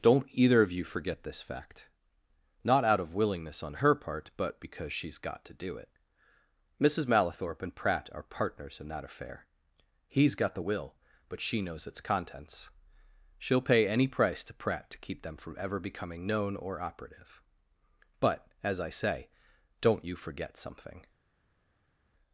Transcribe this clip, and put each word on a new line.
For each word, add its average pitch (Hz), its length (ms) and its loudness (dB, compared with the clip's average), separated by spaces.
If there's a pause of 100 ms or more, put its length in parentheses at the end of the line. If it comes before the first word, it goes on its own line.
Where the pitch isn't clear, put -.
Don't 135 300 8
either 123 320 8
of 92 80 4
you 90 120 -4
forget 82 400 -4
this - 180 -8
fact. - 460 -12 (760)
Not 127 200 4
out 107 160 4
of 85 160 -6
willingness 90 460 -2
on 76 140 -6
her 143 180 4
part, 78 420 -6
but - 240 -4
because - 320 -10
she's - 260 -8
got - 280 -8
to - 80 -18
do 90 240 -8
it, - 120 -14 (920)
Missus 147 260 4
Mallathorpe 92 560 2
and 90 140 -6
Pratt 87 380 0
are 73 100 -10
partners - 560 -6
in 76 80 -10
that 76 160 -6
affair. - 420 -14 (640)
He's 139 280 4
got 104 200 -2
the 95 60 -4
will 90 360 -2 (360)
but - 120 -8
she 113 180 0
knows 85 260 -6
its - 140 -10
contents. - 680 -4 (680)
She'll 127 240 2
pay 117 260 6
any 120 200 4
price 101 380 0
to - 100 -14
Pratt - 340 -4
to - 80 -12
keep - 240 -8
them 80 160 -10
from - 220 -12
ever 98 200 -4
becoming 87 460 -8
known 101 320 -2
or 90 240 -8
operative. - 640 -12 (760)
But, 98 280 2 (160)
as 98 180 -2
I 82 80 -4
say, 80 400 -4 (520)
don't 101 240 4
you 90 100 -4
forget 78 400 -10
something!" - 500 -14 (1300)